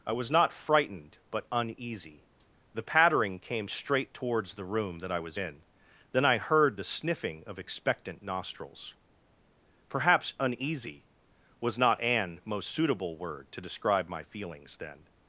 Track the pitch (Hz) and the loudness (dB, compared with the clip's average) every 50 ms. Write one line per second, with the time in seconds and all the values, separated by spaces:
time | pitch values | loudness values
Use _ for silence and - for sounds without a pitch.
0 | _ 113 113 120 123 113 147 165 170 - - - - - 151 151 147 - 101 85 | _ -2 -2 -2 0 4 6 6 6 4 0 -8 2 4 6 6 6 2 -6 -12
1 | 76 76 - - _ _ - 107 - _ 123 120 117 113 113 - 120 120 113 98 | -12 -16 -20 -20 _ _ -6 -6 -4 _ -2 -2 0 -2 -6 -8 -8 -8 -8 -8
2 | - 80 76 71 _ _ _ _ _ _ _ _ _ _ - 113 110 - - 156 | -10 -14 -18 -20 _ _ _ _ _ _ _ _ _ _ -8 -8 -6 4 6 6
3 | 165 170 156 131 110 98 92 90 - - 120 113 104 98 - - - - 139 135 | 6 8 6 4 2 0 -2 -8 -8 -6 -4 -4 -4 -4 -8 -8 -2 0 0 0
4 | 131 - - - 131 123 117 110 101 92 - 107 95 90 104 110 107 95 85 82 | 0 -4 -8 -6 -2 0 0 0 -2 -4 -10 -10 -8 -2 -2 -2 -2 -2 -6 -6
5 | 90 92 90 85 82 82 80 98 95 82 71 71 _ _ _ _ _ _ - - | -4 -4 -2 -2 -4 -4 -4 -4 -4 -6 -8 -12 _ _ _ _ _ _ -20 -20
6 | _ _ - 127 139 135 123 107 - - 156 156 151 139 107 98 95 - - - | _ _ 0 4 4 4 4 2 2 2 4 6 6 4 2 -2 -6 -6 -6 -4
7 | - 160 165 - - 92 78 80 - - 95 95 90 - - - _ 131 120 - | -4 -4 -4 -2 -4 -6 -6 -8 -12 -12 -12 -12 -10 -10 -10 -4 _ -2 -2 -2
8 | _ 95 87 90 101 98 92 92 90 - - - 80 69 - - - - - _ | _ -12 -12 -10 -8 -6 -6 -6 -6 -8 -10 -12 -14 -14 -14 -16 -18 -18 -18 _
9 | _ _ _ _ _ _ _ _ _ _ _ _ _ _ _ _ _ _ - 135 | _ _ _ _ _ _ _ _ _ _ _ _ _ _ _ _ _ _ -4 2
10 | 131 175 175 156 - - - - 135 127 123 117 131 147 160 135 104 80 71 69 | 6 6 6 6 4 -4 -4 0 0 0 0 -2 -4 -4 -4 -4 -6 -10 -12 -14
11 | _ _ _ _ _ _ _ _ _ _ _ _ 117 120 107 117 127 120 110 - | _ _ _ _ _ _ _ _ _ _ _ _ -2 -2 2 4 6 4 6 4
12 | 117 120 123 113 98 87 82 85 _ 110 104 101 95 - - - 160 151 127 90 | 2 2 2 2 0 -2 -6 -10 _ -4 -4 -4 -4 -4 -2 0 2 2 2 0
13 | 98 85 82 78 90 85 76 67 69 _ - - 92 92 - - - 110 101 95 | -2 -6 -6 -6 -6 -8 -8 -8 -12 _ -14 -12 -10 -10 -12 -2 2 4 4 4
14 | 87 80 90 80 78 _ - 107 101 87 80 71 73 - - - 87 76 71 73 | 2 0 -6 -10 -10 _ -10 -10 -8 -8 -10 -12 -14 -16 -12 -12 -12 -12 -12 -18
15 | 76 _ _ _ _ | -20 _ _ _ _